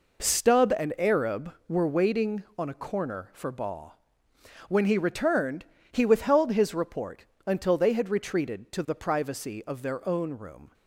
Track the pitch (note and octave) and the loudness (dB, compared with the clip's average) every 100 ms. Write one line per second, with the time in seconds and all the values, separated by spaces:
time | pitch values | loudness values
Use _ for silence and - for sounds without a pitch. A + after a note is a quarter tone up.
0 | _ _ - - A#3 B3 A#3+ - D3+ - | _ _ -2 2 4 6 4 2 -4 0
1 | F#3 G3 A2+ G#2 E3 - - E3+ E3 D3+ | 2 2 0 -4 -8 -16 -4 0 0 2
2 | G3 A3 G#3+ G#3 - - D3+ C#3 - G3+ | 2 2 -2 -4 -10 -8 -8 -8 -6 -4
3 | D3+ G2 F#2 - C3+ A#2+ G#2 E2 D#2 - | -4 -6 -10 -10 -10 -6 -8 -8 -14 -20
4 | _ _ _ _ - - - G3 G3+ G#3+ | _ _ _ _ -20 -20 -2 0 2 2
5 | E3+ - D4+ D#4 C3+ D3+ - _ _ - | 0 0 2 2 0 -6 -12 _ _ 0
6 | A#3 A3 B3 D4 D#4 G3+ G3+ E3 E3 - | 4 4 6 4 4 2 2 0 -4 -4
7 | G2 - _ _ - F#3+ F#3+ E3+ F#3+ A#3 | -8 -10 _ _ -4 -2 2 4 4 2
8 | G3 G3+ - F#3 C#3 G#2+ - - D#3+ D#3 | 0 -2 0 -2 -2 -6 -8 -8 -6 -4
9 | - D3+ C#3 - C3 G#2+ - C3+ C3+ C3 | -2 -2 -2 -6 -8 -10 -8 -8 -6 -4
10 | F#3 F3 E3 B2+ G2 B1+ C#2+ _ | -2 -2 -4 -8 -12 -16 -20 _